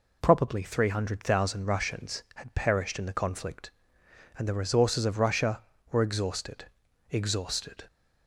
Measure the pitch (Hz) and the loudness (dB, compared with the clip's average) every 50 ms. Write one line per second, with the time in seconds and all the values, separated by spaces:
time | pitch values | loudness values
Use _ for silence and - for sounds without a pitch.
0 | _ _ _ _ - - 165 - 127 - - 104 95 - - - 113 104 98 107 | _ _ _ _ 6 6 6 6 4 -4 -4 -6 -6 -4 0 2 2 2 2 -2
1 | 107 101 104 98 - - 107 95 98 98 - 101 95 101 101 95 - - - - | -2 -2 -6 -4 0 2 2 2 2 0 -2 -4 -2 -2 0 0 -2 -4 -6 -8
2 | - - - - - _ - - - 127 _ - - 117 104 98 90 - - - | -10 -10 -10 -10 -12 _ -20 -18 -18 -6 _ 0 2 4 4 4 0 -2 -6 -6
3 | 95 92 95 - 104 92 92 - - 95 - - - - _ _ _ _ _ _ | -6 -4 -4 -2 -2 -2 -4 -6 -8 -10 -10 -10 -18 -20 _ _ _ _ _ _
4 | _ _ - - - - - - 113 104 101 101 95 92 - 120 120 113 - 123 | _ _ -20 -20 -20 -20 -8 -6 -4 -2 -2 -2 -2 4 6 6 6 6 4 0
5 | 113 110 101 107 110 110 107 - - 110 107 - _ _ _ _ _ _ - 117 | 0 0 2 2 2 2 2 2 0 0 -2 -4 _ _ _ _ _ _ 2 2
6 | 113 107 104 107 101 92 - - - - - - - - _ _ _ _ _ _ | 2 2 0 -2 -2 -2 -4 -6 -8 -10 -14 -14 -18 -20 _ _ _ _ _ _
7 | _ _ - 113 101 101 104 101 90 - - - - - - - - - _ _ | _ _ -2 -2 0 0 0 -2 -2 -4 -6 -6 -6 -8 -16 -18 -20 -20 _ _
8 | _ _ _ _ _ | _ _ _ _ _